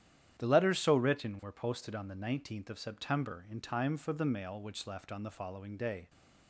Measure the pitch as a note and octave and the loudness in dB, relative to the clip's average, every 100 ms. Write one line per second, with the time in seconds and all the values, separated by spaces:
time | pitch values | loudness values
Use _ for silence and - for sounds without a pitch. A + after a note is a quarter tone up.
0 | _ _ _ - A#2+ D3 F#3+ F3 - C#3+ | _ _ _ -4 6 8 8 4 6 6
1 | B2+ C#3+ A2+ G2+ G2+ - A#2+ B2 - G#2+ | 6 2 -2 -6 -10 -4 -4 -4 -6 -6
2 | G2 F#2+ G#2+ C3+ - G#2+ G2 G#2+ - G#2 | -6 -6 -2 -2 -4 -8 -8 -8 -10 -10
3 | - C#3+ B2 F2 G2 A2+ - A#2+ C3+ D3+ | 0 0 0 -6 -10 -10 -4 0 0 0
4 | - D#3 D3+ A2 F#2 G#2 G#2 G2+ - F#2+ | -4 0 0 0 -4 -6 -8 -8 -8 -10
5 | - G2+ G#2 - F#2 G2 G2+ G#2 A#2 F#2+ | -8 -8 -8 -6 -8 -6 -8 -4 -2 -4
6 | E2 - - _ | -10 -20 -20 _